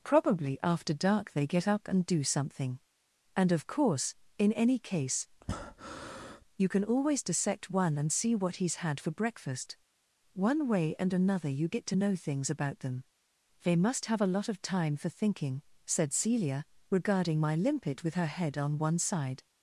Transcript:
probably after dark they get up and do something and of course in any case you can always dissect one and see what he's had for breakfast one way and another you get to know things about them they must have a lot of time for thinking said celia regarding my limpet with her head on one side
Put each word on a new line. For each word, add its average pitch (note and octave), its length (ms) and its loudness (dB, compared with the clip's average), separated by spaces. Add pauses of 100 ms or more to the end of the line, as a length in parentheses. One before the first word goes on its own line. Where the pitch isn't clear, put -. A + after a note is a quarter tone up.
probably E3+ 600 2
after E3+ 300 0
dark F#3+ 380 0
they D3 160 0
get F3 200 0
up G#3 200 0
and F#3 180 2
do E3 180 0
something C3+ 560 -2 (580)
and F#3 140 4
of E3 160 0
course G#3+ 480 0 (220)
in G#3 160 4
any A#3 260 2
case - 480 -2 (1300)
you F#3+ 120 2
can G3 140 2
always C4+ 400 2
dissect G3 480 -2
one E3+ 260 2
and D3+ 140 0
see A#3 240 0
what F#3 220 -2
he's F3+ 200 -2
had D3+ 220 -2
for - 120 -4
breakfast D#3+ 680 -6 (560)
one C4 340 0
way F3 320 2
and F#3 140 0
another F#3 360 2
you C#3+ 200 -2
get - 180 -4
to F#3 100 0
know G3 220 2
things C#3 340 -4
about C#3+ 300 -2
them B2+ 240 -4 (600)
they F3 120 4
must G#3 300 2
have A3 160 0
a F#3+ 100 2
lot G3+ 160 -2
of G#3+ 140 -6
time D#3+ 340 0
for E3 140 -4
thinking D3+ 520 -2 (240)
said D#3 280 0
celia D#3+ 520 0 (240)
regarding F3+ 480 2
my D#3 160 2
limpet F3+ 480 0
with D#3+ 120 -2
her E3+ 180 0
head D3+ 240 -2
on D3 220 0
one D#3+ 200 2
side C3+ 460 -4 (200)